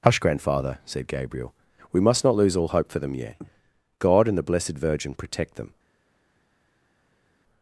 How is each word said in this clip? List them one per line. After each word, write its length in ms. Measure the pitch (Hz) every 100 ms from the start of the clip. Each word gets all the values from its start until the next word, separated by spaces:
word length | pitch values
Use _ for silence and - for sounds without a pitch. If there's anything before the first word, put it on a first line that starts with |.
"Hush, 140 | 120 -
grandfather," 600 | - 71 - 69 67 65
said 220 | - 67
Gabriel, 480 | 64 67 64 64 62 _ _ _ -
"we 80 | 87
must 240 | 104 123
not 100 | 139
lose 240 | 104 98 87
all 120 | 82
hope 220 | 90 76
for 120 | -
them 140 | 69
yet. 220 | 65 55 - - _ _ _ _ _
God 300 | 92 95 113
and 80 | 92
the 60 |
Blessed 340 | 76 87 - 73
Virgin 360 | 80 76 73
protect 420 | 67 - - 80
them!" 180 | - 55 _ _ _ _ _ _ _ _ _ _ _ _ _ _ _ _ _ _ _